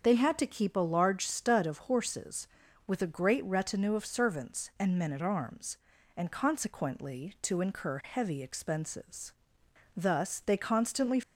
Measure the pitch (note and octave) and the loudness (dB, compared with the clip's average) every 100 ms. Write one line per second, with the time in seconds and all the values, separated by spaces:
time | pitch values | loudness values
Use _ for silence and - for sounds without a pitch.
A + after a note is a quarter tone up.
0 | A#3 A#3+ C#4+ D#4+ C#4 - G3+ G3 E3+ E3+ | 6 6 6 2 -2 0 0 2 2 4
1 | F#3 F#3+ - - - A#3 E3 D3 - B3 | 4 2 -4 -2 4 4 4 -4 0 0
2 | - - - - - - - _ - F#3+ | 0 -8 -8 -10 -12 -18 -20 _ -4 -2
3 | F3+ D#3+ F#3 C4+ G3 F#3+ F#3+ G3 G3+ G#3+ | -2 2 2 2 2 -2 0 0 0 0
4 | - - A#3+ D#3 B2 - - _ G3 F3+ | -4 0 0 0 -8 -10 -10 _ 0 2
5 | E3 C#3 F3 G3 B2+ - - - _ _ | 0 -2 -2 -2 -4 -8 -12 -12 _ _
6 | _ - F3 - C4+ D#4 G#3+ - D3 - | _ -8 -6 0 0 0 -4 -2 -4 -4
7 | C#3 B2+ E3 - - F3+ F#3 - E3 C#3 | -8 -8 -10 -8 -2 0 0 -2 -4 -6
8 | - B3+ G#3+ C#3 B2+ - - D#3 D#3+ - | -4 -2 -2 -4 -6 -8 -4 -2 -2 -8
9 | - - - _ _ _ _ _ _ - | -12 -16 -16 _ _ _ _ _ _ -2
10 | F#3 D#3 F3+ - - G3+ - A3+ A#3 - | 2 2 0 -2 0 0 2 2 2 0
11 | B3+ B3+ - | 2 0 0